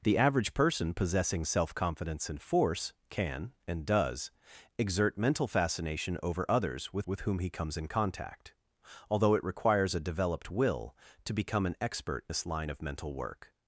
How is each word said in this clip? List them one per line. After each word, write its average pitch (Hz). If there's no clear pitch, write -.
The 104
average 135
person 87
possessing 90
self 82
confidence 82
and 76
force 113
can, 85
and 82
does, 73
exert 98
Mental 131
Fascination 85
over 87
others 95
with 98
with 95
whom 95
he 90
comes 80
in 78
contact, -
although 107
it -
requires 98
a 90
developed 85
Will 90
to -
become 101
an 87
expert -
this -
line 78
of 71
mental 71
work. 60